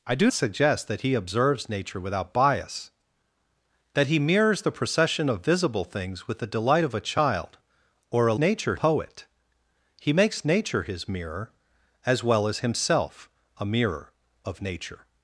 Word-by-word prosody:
I - - 0
do 220 +6 +5
suggest 140 - +1
that - - -5
he 130 0 +1
observes 120 +7 0
nature 100 -1 -6
without 95 -1 -5
bias - - +1 1.0
that 140 -1 +3
he 160 +2 +3
mirrors 200 +7 +4
the - - 0
procession 160 -2 +1
of 105 -8 -2
visible 170 - +1
things 95 0 -8
with 115 - -6
the 120 - -5
delight 130 +10 +2
of 145 -8 -2
a 105 - -2
child - - -1 0.5
or 120 -1 +3
a 115 - +3
nature 200 +7 +1
poet. 155 0 -1 0.7
He 145 - +1
makes 205 +5 +3
nature 180 +9 +1
his 90 -6 -8
mirror 90 -5 -8 0.5
as 125 -1 +2
well 110 -3 +3
as 105 0 -2
himself 120 -2 0 0.3
a 105 - -5
mirror 105 -8 -1 0.3
of - - -9
nature. 95 -3 -9
120 Hz, 160 wpm, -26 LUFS, 100-155 Hz, 1.0 s, do